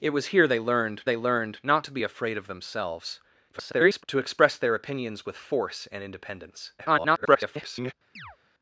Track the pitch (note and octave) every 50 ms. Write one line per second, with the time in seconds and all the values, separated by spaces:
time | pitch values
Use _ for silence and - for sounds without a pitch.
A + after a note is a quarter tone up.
0 | - D#3 C#3+ C#3+ C3 - G3 F#3+ E3 C3+ B2+ A2+ A2+ A#2+ A#2+ A#2+ A2+ A2 G#2+ G2+
1 | - C3 A#2+ A#2 A2+ B2 B2 A#2 A2+ G#2+ G#2 - - C#3 D3 D3+ C#3+ - C#3 C3+
2 | A2 G2+ - - B2+ A2+ A2 G#2 F#2+ G2+ F#2+ F2+ - - - A2+ G2+ F2 E2 E2+
3 | - - - - _ _ _ _ _ _ _ - - - - C3 - F#3+ G3+ -
4 | - - - C3+ B2 - - - D3+ C#3+ - - - A#2+ A2+ G#2+ - - C#3 C3+
5 | B2 A2+ G#2+ G2+ - G2+ F#2 - - - D3+ B2+ G2+ F2+ - - - - G#2 G2+
6 | G2+ G2 F#2+ F#2 - - G2+ F2+ - F2+ _ - - - _ - - D#3 D#3 D3
7 | - D3+ D#3+ E3+ - - C#3 - - - - C#3+ - - - - B2 B2+ - _
8 | _ _ _ - - A#5 - _ _ _ _ _